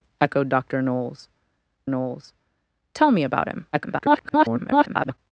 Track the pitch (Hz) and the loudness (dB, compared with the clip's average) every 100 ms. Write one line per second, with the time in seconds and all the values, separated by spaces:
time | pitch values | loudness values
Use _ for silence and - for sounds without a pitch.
0 | _ _ 147 139 135 131 - 135 131 127 | _ _ 0 0 0 -2 -2 -4 -2 -4
1 | 123 139 - _ _ _ _ _ - 131 | -6 -12 -20 _ _ _ _ _ -6 -6
2 | 127 127 - _ _ _ _ _ _ - | -6 -10 -16 _ _ _ _ _ _ 2
3 | 302 208 135 - - - - 151 - - | 4 4 2 -2 -2 -6 -4 -6 -4 -2
4 | 277 294 - 294 302 233 - 277 294 - | 2 2 2 2 2 2 0 2 2 -2
5 | - - _ | -4 -8 _